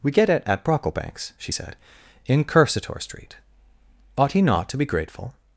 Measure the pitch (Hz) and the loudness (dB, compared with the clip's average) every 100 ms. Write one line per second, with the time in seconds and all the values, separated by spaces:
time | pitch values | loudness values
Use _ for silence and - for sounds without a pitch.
0 | 143 143 214 165 - 98 - 156 - - | 2 4 4 2 2 -2 0 0 -2 -4
1 | - - - _ - - - - - - | -8 -12 -16 _ -10 -8 -10 -16 -20 -20
2 | - _ - 139 147 165 139 - - - | -20 _ 0 0 4 4 4 0 -8 -12
3 | - - - - _ _ _ _ _ _ | -14 -16 -18 -20 _ _ _ _ _ _
4 | _ - 139 190 185 87 - 135 143 82 | _ 0 2 4 4 2 -2 -4 -2 -2
5 | 78 - 127 - _ | -4 -10 -14 -14 _